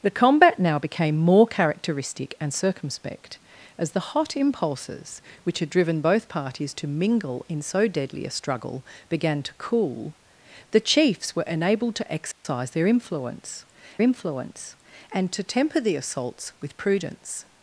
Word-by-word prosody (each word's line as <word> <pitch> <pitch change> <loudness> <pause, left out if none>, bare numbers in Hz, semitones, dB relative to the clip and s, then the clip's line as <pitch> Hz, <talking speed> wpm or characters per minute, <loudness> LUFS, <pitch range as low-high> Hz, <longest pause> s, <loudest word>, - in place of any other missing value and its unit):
The 200 - +3
combat 290 - +8
now 165 -5 +2
became 155 0 -1
more 180 +8 +8
characteristic 150 - -2
and 150 -2 -3
circumspect. 185 -8 -4 0.4
As 165 -3 -3
the 190 +2 -4
hot 305 +1 0
impulses, 255 - -3 0.2
which 170 -1 -2
had 170 -4 -3
driven 165 -2 +2
both 205 +8 +3
parties 140 -4 -6
to 155 - -7
mingle 155 - -1
in 155 -4 -5
so 190 +8 +1
deadly 150 - -5
a - - -7
struggle, 130 -1 -5 0.3
began 155 -3 -1
to - - -8
cool, 235 -2 -2 0.6
the 220 - +7
chiefs 270 - +3
were 170 - 0
enabled 205 +8 0
to - - -5
exercise 130 -5 -6
their 165 +2 +1
influence 200 - -2 0.4
influence, 240 0 -2 0.4
and 185 -3 -1
to 205 +3 -3
temper 285 - +1
the 220 -8 0
assaults 125 -3 -6
with 145 -1 -11
prudence. 200 -1 -3
170 Hz, 145 wpm, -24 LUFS, 150-220 Hz, 0.6 s, combat